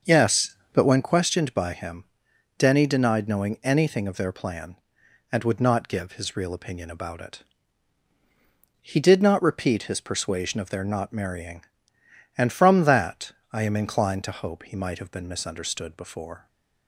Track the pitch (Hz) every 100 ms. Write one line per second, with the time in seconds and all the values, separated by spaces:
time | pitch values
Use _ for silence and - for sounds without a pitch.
0 | - 165 117 - - _ _ - 123 131
1 | - 170 170 185 147 - 87 85 90 85
2 | - _ _ _ _ _ 135 139 147 139
3 | 123 110 104 104 101 110 131 143 156 123
4 | 101 90 92 - 101 85 80 92 _ _
5 | _ _ _ 117 113 110 123 120 - 95
6 | 87 - 95 - 90 87 - 90 85 85
7 | 87 85 - - _ _ _ _ _ _
8 | _ _ _ _ _ _ _ _ - 151
9 | 156 190 202 202 170 - 147 107 - 101
10 | - 98 - 92 90 110 92 98 98 104
11 | 101 110 98 87 85 87 _ _ _ _
12 | _ - _ - 123 - 185 190 147 127
13 | 85 - - _ _ 110 110 104 104 -
14 | 101 95 95 - 92 82 - 98 92 87
15 | 95 92 90 87 90 85 82 - 85 82
16 | - - 82 85 _ _ _ _